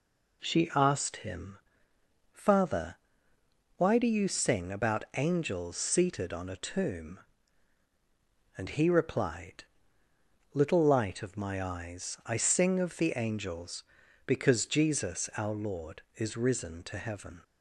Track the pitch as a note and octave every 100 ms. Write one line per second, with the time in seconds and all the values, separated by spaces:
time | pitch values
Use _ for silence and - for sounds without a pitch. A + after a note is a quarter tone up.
0 | _ _ _ _ - E3 E3 C#3+ C#3 C#3+
1 | - - G2+ F2 F2+ G2 _ _ _ _
2 | _ _ _ - - G3 F#3 F2 D#2+ -
3 | _ _ _ _ _ _ _ _ F#3 A#3
4 | A#3+ G#3+ G3 - - A2 F2+ G2+ A#2 G#2+
5 | - - D3+ F3+ - F2+ F2 - - -
6 | F3+ - F2+ E2+ F#2 F#2 - - F3+ F2
7 | D#2 F#2 - _ _ _ _ _ _ _
8 | _ _ _ _ _ - F#2 - E3 F3
9 | - B2 F#2 D#2+ F2 - - _ _ _
10 | _ _ _ _ _ C#3 C#3+ F3+ D3+ C3+
11 | G2+ - G2+ G#2 G2+ F#2+ F#2 F2 E2+ F2+
12 | - - - A#2 - - F3+ F#3 F3+ -
13 | E3 B2 A2+ G#2+ G2 E2+ E2+ - _ _
14 | _ _ - B2+ - A#2 - D3 D#3 C#3+
15 | F#2+ E2+ - - G#2+ G#2+ G#2 F2+ D#2 -
16 | _ - A2 A2+ B2 B2 E2+ E2 - F2+
17 | A2+ G#2 D#2+ E2 _ _